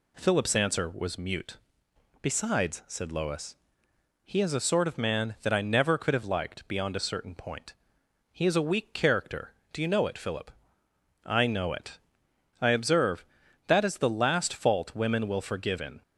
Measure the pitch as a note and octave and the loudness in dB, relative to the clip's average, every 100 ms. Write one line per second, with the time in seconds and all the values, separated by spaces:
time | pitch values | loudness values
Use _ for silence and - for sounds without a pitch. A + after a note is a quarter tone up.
0 | _ - F#3 F3 A#2 G#2+ G2+ - E2 E2+ | _ 0 2 4 2 2 2 0 -2 -4
1 | F2+ - F2+ F#2 - - _ _ _ _ | -6 -4 -4 -4 -6 -18 _ _ _ _
2 | _ _ - - A3+ E3+ F2+ - - - | _ _ -4 -2 0 0 0 -4 -12 -8
3 | F2 D#2+ D#2 D2 - - _ _ _ _ | -6 -4 -4 -6 -10 -16 _ _ _ _
4 | _ _ - F#3 F#3+ C#3 - E3+ E3+ - | _ _ -4 -2 0 0 2 2 2 0
5 | A2+ A2 A2 G#2+ G#2+ G#2+ G#2 A#2 C#3 D#3+ | 0 0 -2 -4 0 0 2 2 4 2
6 | - C3+ G2+ F2+ D#2 - - G2 G2 F#2+ | 0 -2 0 -2 -2 -12 -6 -4 -2 -4
7 | - - F#2+ F2+ - D2+ - - _ _ | -4 -6 -8 -12 -12 -12 -14 -20 _ _
8 | _ _ _ - F3 E3 D3+ G#3 - - | _ _ _ -2 2 2 0 -2 -4 2
9 | D#3 G#2+ - - - _ _ - E3 G3+ | 4 4 0 -10 -10 _ _ -6 0 2
10 | A2+ - - D2+ - - _ _ _ _ | 0 -2 -6 -6 -10 -20 _ _ _ _
11 | _ _ - A2 A#2+ G#2 F2+ - - - | _ _ -2 2 2 2 -2 -4 -10 -20
12 | _ _ _ _ _ _ A#2+ A#2+ A2+ E3 | _ _ _ _ _ _ 2 2 2 2
13 | A#2 E2+ - _ _ _ - F3+ G#3 - | 2 -2 -10 _ _ _ 2 2 2 0
14 | C3 A2 A#2+ F3 - - B2 G2 E2+ G#2+ | 0 2 2 2 -2 0 2 2 -2 -2
15 | A2+ A2+ G#2+ G2 - G2 G2+ F2+ C#2+ C2 | 0 0 0 -4 -4 -4 -2 -4 -6 -12
16 | _ | _